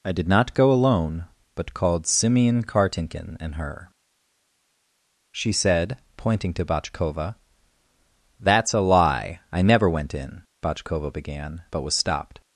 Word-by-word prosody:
I 95 - -4
did 90 -1 -4
not 115 +6 +3
go 135 0 +5
alone, 90 -11 +2 0.3
but - - -8
called 85 -3 -1
Simeon 120 +2 +4
Kartinkin 95 -6 -2
and 80 -2 -10
her," 75 -3 -10 1.4
she 110 - -3
said, 90 -5 +1 0.2
pointing 105 -5 -2
to - - -3
Botchkova. - - -4 1.0
"That's 110 +3 +4
a 110 - +3
lie; 95 -3 +3
I 90 - -1
never 105 0 +6
went 75 -3 -4
in," 70 -3 -10 0.2
Botchkova 75 -3 -5
began, 75 +5 -10
but - - -4
was - - 0
stopped. - - -2
90 Hz, 135 wpm, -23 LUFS, 80-110 Hz, 1.4 s, never